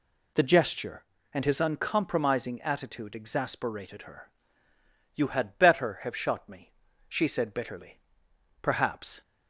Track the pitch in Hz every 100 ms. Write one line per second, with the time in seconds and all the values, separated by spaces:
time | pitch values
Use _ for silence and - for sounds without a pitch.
0 | _ _ _ - 131 175 - - 98 -
1 | _ _ _ 143 139 139 160 151 - 214
2 | 196 165 143 135 123 120 156 143 127 -
3 | 104 113 107 143 127 - 120 107 95 101
4 | - 73 - _ _ _ _ _ _ _
5 | _ - 139 139 104 _ 180 160 120 98
6 | 120 - - 113 - 92 - _ _ _
7 | _ - 160 - 113 120 117 92 - -
8 | _ _ _ _ _ _ - 123 117 -
9 | - - _ _